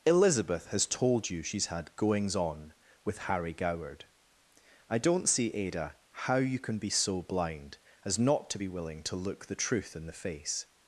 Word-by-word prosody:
Elizabeth 160 - +5
has 100 -2 +3
told 125 -5 +2
you 85 -4 -6
she's 100 +3 0
had 85 -3 -8
goings 105 -2 +2
on 75 -2 -3 0.3
with - - -3
Harry 85 -2 -2
Goward. 85 -1 -4 0.8
I 115 - +2
don't 170 +9 +4
see, 120 -3 +4
Ada, 90 -7 -4
how 130 - 0
you 130 0 +2
can 110 -3 -4
be 105 -1 -4
so 95 -2 +3
blind 80 -5 -4 0.3
as 100 +1 +1
not 135 +6 +3
to - - -2
be 100 -2 -5
willing 80 -4 -8
to 95 - -3
look 95 +2 -6
the - - -7
truth - - -1
in 80 0 -11
the 80 - -11
face. - - -4
95 Hz, 180 wpm, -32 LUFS, 85-115 Hz, 0.8 s, Elizabeth